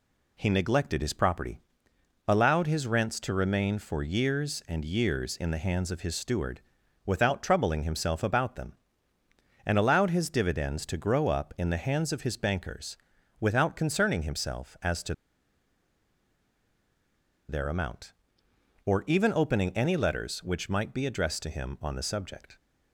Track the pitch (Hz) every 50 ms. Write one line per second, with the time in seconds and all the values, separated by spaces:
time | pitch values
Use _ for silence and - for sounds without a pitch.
0 | _ _ _ _ _ _ _ - - 113 95 98 87 95 117 143 143 - - 73
1 | 73 73 - - 101 92 87 - 64 60 53 - _ _ _ _ _ _ _ _
2 | _ _ _ _ _ - 104 107 113 131 151 170 175 156 160 156 135 110 113 117
3 | 113 110 - - - - 95 95 95 95 101 98 101 98 104 104 - - 85 76
4 | 73 73 87 113 127 135 139 143 147 147 147 - - - 82 80 73 78 90 113
5 | 120 101 71 65 64 64 - - 87 85 80 80 - 90 90 90 92 87 92 80
6 | - 87 82 - - - 123 101 71 64 62 - _ _ _ _ _ _ _ _
7 | _ - 95 - 120 127 143 - - - 185 185 127 87 78 76 73 82 80 -
8 | - - 82 - - 104 104 123 131 131 - - 64 - - _ _ _ _ _
9 | _ _ _ _ _ _ _ _ _ _ _ _ - 104 107 104 101 123 147 180
10 | 202 185 170 180 160 143 - 127 101 87 80 80 71 69 71 76 - - 95 80
11 | - 101 120 147 156 117 71 69 73 - - - 87 85 85 82 - 135 139 151
12 | 160 147 156 127 - 127 107 - - 101 98 90 - - - - - - - _
13 | _ _ _ _ _ _ _ _ 110 107 101 127 151 160 - - 160 156 - -
14 | 202 214 147 87 78 76 71 - - 69 62 62 65 - - - - 87 87 -
15 | - - 82 _ _ _ _ _ _ _ _ _ _ _ _ _ _ _ _ _
16 | _ _ _ _ _ _ _ _ _ _ _ _ _ _ _ _ _ _ _ _
17 | _ _ _ _ _ _ _ _ _ - 73 73 69 71 78 90 82 62 58 -
18 | - - _ _ _ _ _ _ _ _ _ _ _ _ _ _ _ 101 98 101
19 | - - 156 190 214 226 - 160 156 - - 104 95 90 - 107 123 165 185 160
20 | 110 82 67 60 57 60 - - - 87 90 85 - - 98 101 110 - - 127
21 | 135 135 110 - 87 78 - - - 87 78 78 64 65 67 - - 73 69 65
22 | 64 - - 104 90 - - - - _ - _ _ _ _ _ _ _